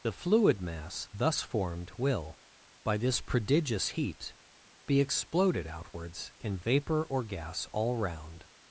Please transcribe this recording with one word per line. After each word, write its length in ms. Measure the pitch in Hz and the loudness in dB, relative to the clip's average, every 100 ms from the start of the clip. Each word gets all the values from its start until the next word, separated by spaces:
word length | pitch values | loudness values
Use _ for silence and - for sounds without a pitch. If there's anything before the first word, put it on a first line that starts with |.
The 80 | 117 | -4
fluid 520 | - 175 220 202 101 | -2 4 6 6 4
mass 460 | 87 82 80 - - | -2 -4 -8 -10 -10
thus 300 | 101 135 - | 0 0 0
formed 480 | - 110 90 85 87 | -2 0 0 -2 -8
will, 440 | - 135 107 78 - - - - - | -2 0 0 -4 -12 -20 -20 -20 -6
by 140 | - 107 | -2 2
this 240 | 123 - | 2 0
prodigious 680 | - 123 104 151 143 107 - | 0 0 4 2 4 -2 -2
heat, 440 | - 120 - - - - - - - - | -2 -2 -4 -14 -16 -20 -20 -20 -16 2
be 120 | 139 | 2
exploded 680 | 139 - - 170 190 127 78 | 4 0 0 2 2 2 -4
outwards 680 | 80 - 85 82 - - - | -8 -10 -8 -8 -10 -14 -6
in 180 | 110 95 | -4 -2
vapor 480 | 120 139 143 156 | 2 2 2 -2
or 180 | 156 135 | 0 -2
gas 440 | 113 92 85 82 - | -2 -6 -6 -8 -6
all 280 | 107 117 | -2 0
round. 520 | 120 95 80 80 82 - - - | 0 -2 -2 -10 -16 -18 -20 -20